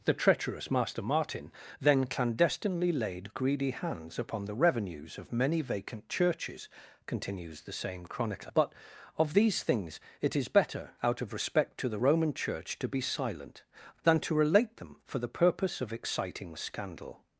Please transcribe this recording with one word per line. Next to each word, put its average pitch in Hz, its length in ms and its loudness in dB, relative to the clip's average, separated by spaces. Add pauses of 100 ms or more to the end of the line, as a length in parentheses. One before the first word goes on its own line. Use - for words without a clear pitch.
The - 100 4
treacherous - 560 2
Master 123 320 0
Martin 127 480 -2 (260)
then 135 280 4
clandestinely 165 840 0
laid 101 440 -4
greedy 135 380 0
hands 85 460 -6
upon 107 280 -4
the 104 80 -4
revenues 104 640 0
of - 120 -12
many 139 300 0
vacant 113 480 -6
churches," - 640 -2 (360)
continues 90 540 -6
the - 140 -12
same 92 320 -6
chronicler:" - 480 -4
but 151 200 2 (440)
of 151 180 2
these 220 300 4
things 101 360 0 (220)
it - 140 0
is 135 120 0
better, - 440 2 (100)
out 120 180 2
of 110 140 -6
respect - 440 0
to 131 100 -2
the 110 100 -2
Roman 151 380 4
Church, - 460 -6
to 120 100 -2
be 135 100 -2
silent, 95 640 -6 (400)
than 160 160 6
to - 160 0
relate 160 400 4
them 76 300 -14
for - 120 -4
the 117 140 -2
purpose 180 480 2
of 110 140 -4
exciting 92 640 -6
scandal." 82 680 -10 (160)